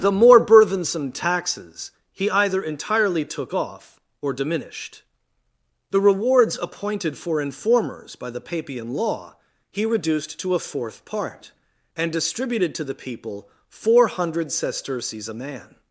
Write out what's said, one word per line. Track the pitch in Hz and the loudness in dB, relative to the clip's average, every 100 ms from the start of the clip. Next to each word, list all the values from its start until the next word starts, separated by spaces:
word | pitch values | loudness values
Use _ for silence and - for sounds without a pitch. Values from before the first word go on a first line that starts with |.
The | 196 196 | 2 6
more | 240 240 | 10 10
burthensome | 160 220 202 190 170 170 139 | 10 8 8 0 -4 -4 -6
taxes | - 175 180 - - 87 - - _ _ | -4 -2 -2 -4 -8 -10 -18 -18 _ _
he | - 196 | -4 -2
either | 196 202 185 | 0 0 -2
entirely | 160 151 - 220 208 175 | -4 -8 -2 0 2 0
took | 143 - 131 | -4 -6 -4
off, | 185 127 95 - _ _ _ | -4 -4 -10 -20 _ _ _
or | 143 | -6
diminished. | 127 139 165 95 - - - _ _ _ _ _ _ _ _ _ | -4 -2 -4 -6 -14 -16 -18 _ _ _ _ _ _ _ _ _
The | 196 | 4
rewards | 202 196 233 262 220 - | 4 4 2 4 4 0
appointed | - - 208 208 165 135 | -8 -6 -6 -4 -4 -6
for | 175 156 | -4 -2
informers | 143 127 208 240 156 85 80 - | -4 -4 2 2 2 -8 -16 -12
by | 123 | -8
the | 120 | -8
Papian | - 170 143 127 113 | -6 -8 -6 -8 -6
law, | 139 226 120 87 _ _ _ _ | -4 -4 -4 -10 _ _ _ _
he | 190 | -4
reduced | 220 226 160 156 147 - | -2 0 0 -2 -4 -8
to | 185 | -2
a | 180 | -2
fourth | - 143 113 - | -2 -6 -8 -10
part, | - 214 143 - - _ _ _ _ - | -8 -6 -6 -10 -20 _ _ _ _ -6
and | 165 | -2
distributed | 160 156 - 247 233 170 | -2 -4 -4 -2 0 -2
to | 139 | -2
the | 139 | -8
people | 131 131 117 117 101 - _ _ | -6 -8 -8 -8 -10 -14 _ _
four | - 214 233 220 | -4 4 6 4
hundred | - 170 160 156 | 2 -2 -2 -4
sesterces | - 143 - - 127 - 110 107 | -4 -4 -6 -6 -6 -6 -8 -10
a | |
man. | 110 135 131 - - _ | -10 -10 -12 -16 -20 _